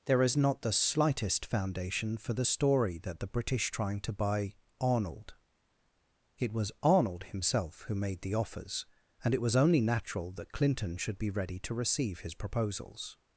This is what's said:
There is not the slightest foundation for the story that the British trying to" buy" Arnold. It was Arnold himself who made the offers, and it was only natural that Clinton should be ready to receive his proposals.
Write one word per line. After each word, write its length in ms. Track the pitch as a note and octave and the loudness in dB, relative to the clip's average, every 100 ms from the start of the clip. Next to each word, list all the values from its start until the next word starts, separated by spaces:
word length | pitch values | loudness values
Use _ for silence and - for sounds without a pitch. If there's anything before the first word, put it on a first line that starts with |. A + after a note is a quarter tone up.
There 180 | - B2+ | 2 4
is 120 | B2+ | 4
not 260 | C#3 C#3 C3 | 4 2 2
the 100 | A#2 | 0
slightest 720 | - - D3+ D3+ C3+ G2+ - | 0 2 2 2 2 0 -2
foundation 720 | - A2+ F#2+ F#2 F#2 - A2 A2 | 0 0 0 -4 -4 -2 -2 -4
for 160 | - | -2
the 120 | A2+ | -2
story 560 | B2 - C#3+ C3+ G#2+ E2+ | -2 2 4 4 2 -2
that 200 | F#2+ E2+ | -8 -6
the 80 | G2 | -4
British 420 | A#2+ - B2+ - | -2 -2 -2 -2
trying 300 | - G2+ G2+ | -2 -2 -2
to" 120 | - | -4
buy" 420 | G2+ G#2 G#2 G2+ - _ _ | -2 0 0 -2 -8 _ _
Arnold. 560 | B2+ B2 F#2 D#2+ - - _ _ _ _ _ _ _ _ _ _ | 0 2 0 -6 -14 -20 _ _ _ _ _ _ _ _ _ _
It 160 | A#2+ | -2
was 180 | A2 G#2 - | -2 -4 0
Arnold 440 | D3+ F#3 A2 F2 | 4 4 4 -2
himself 560 | - G2 F2+ A#2+ E2 - | -8 -4 0 0 -2 -8
who 120 | - | -4
made 260 | G2+ G2+ F#2 | -2 -2 -4
the 120 | F#2+ | -2
offers, 520 | G#2+ - - - - - _ _ _ | -2 -2 -6 -8 -8 -10 _ _ _
and 100 | A#2+ | 0
it 80 | G#2 | 2
was 160 | A#2 A#2+ | 4 6
only 240 | D3+ E3 | 6 6
natural 500 | A2 A#2 - G2 F2 | 4 0 -2 -6 -6
that 220 | F#2 E2 | -8 -10
Clinton 460 | - C#3+ C#3 F#2+ E2+ | 0 2 2 -2 -2
should 200 | - G2 | -6 -2
be 140 | G#2+ | -2
ready 260 | G2 F#2 F#2 | -2 -4 -6
to 140 | - | -6
receive 460 | A#2 B2 - A#2+ F2 | -4 -2 0 -2 -4
his 160 | E2+ - | -10 -8
proposals. 840 | G2+ A#2+ G#2+ G2 - G#2 - - _ | -4 0 0 -2 -10 -12 -14 -14 _